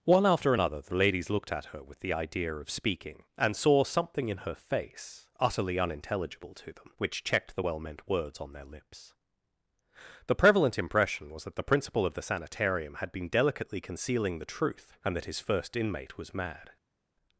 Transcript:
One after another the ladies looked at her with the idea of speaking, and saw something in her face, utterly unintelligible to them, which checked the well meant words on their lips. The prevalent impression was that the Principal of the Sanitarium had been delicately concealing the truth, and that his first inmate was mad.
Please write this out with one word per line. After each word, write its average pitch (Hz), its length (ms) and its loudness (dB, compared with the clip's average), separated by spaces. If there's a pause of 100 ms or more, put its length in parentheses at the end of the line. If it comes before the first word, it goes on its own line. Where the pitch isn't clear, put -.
One 185 220 6
after 151 300 4
another 76 260 2
the 92 160 -6
ladies 92 340 2
looked 104 220 -2
at 76 140 -4
her 71 180 -14
with - 160 -18
the 90 140 -2
idea 82 420 -4
of 73 140 -10
speaking, - 540 -4 (140)
and 110 160 0
saw 143 300 6
something 147 460 -2
in 95 80 -2
her - 180 -6
face, - 760 -8 (120)
utterly 98 360 0
unintelligible 87 760 -4
to - 180 -14
them, - 240 -20
which - 300 -4
checked - 280 -2
the 92 100 -4
well 82 180 -2
meant 78 280 -10
words 82 320 -2
on 71 140 -10
their 69 140 -14
lips. - 480 -20 (1120)
The 127 80 2
prevalent 185 420 6
impression 92 540 0
was 78 140 -12
that - 100 -10
the - 80 -4
Principal 135 420 2
of 85 80 2
the - 80 -6
Sanitarium 85 760 -2
had 92 160 -6
been 90 180 -6
delicately 117 520 0
concealing 104 580 -2
the 76 60 -8
truth, - 480 -4 (100)
and 90 140 0
that 76 80 -4
his - 160 -6
first - 340 -2
inmate 101 440 -4
was 82 160 -12
mad. 90 360 -6 (680)